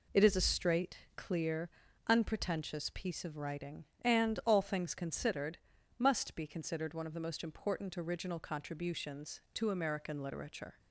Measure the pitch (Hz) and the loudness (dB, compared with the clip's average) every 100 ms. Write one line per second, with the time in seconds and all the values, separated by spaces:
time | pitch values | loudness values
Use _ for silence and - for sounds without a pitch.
0 | - 196 202 185 - - 180 170 185 - | 4 8 8 6 0 2 2 2 0 -10
1 | - - - 175 160 160 170 - - _ | -16 -16 -2 0 0 -2 -6 -12 -20 _
2 | - 226 220 220 - 160 - 151 - - | 2 4 4 0 0 -2 -2 -6 -6 -6
3 | 180 - 170 151 143 143 143 156 - _ | -6 -4 -6 -6 -4 -4 -8 -12 -16 _
4 | 240 226 226 220 - 208 - 190 175 - | 2 4 4 2 6 6 6 -2 -2 -2
5 | 170 - 233 143 147 160 _ - _ - | -4 0 0 0 -4 -8 _ -20 _ 0
6 | 262 254 - - 156 165 - 160 160 160 | 2 2 -4 -6 -6 -6 -4 -4 -4 -4
7 | 160 160 165 160 165 - - 196 196 - | -6 -4 -6 -6 -8 -4 -4 -2 -4 -4
8 | 165 175 180 170 - 147 - 160 175 165 | -4 -2 -2 -4 -4 -6 -6 -4 -4 -2
9 | 151 143 151 - _ - 226 185 160 151 | -6 -8 -10 -12 _ -2 0 2 0 -2
10 | - 147 139 143 143 - - - _ | -4 -4 -4 -4 -8 -10 -12 -14 _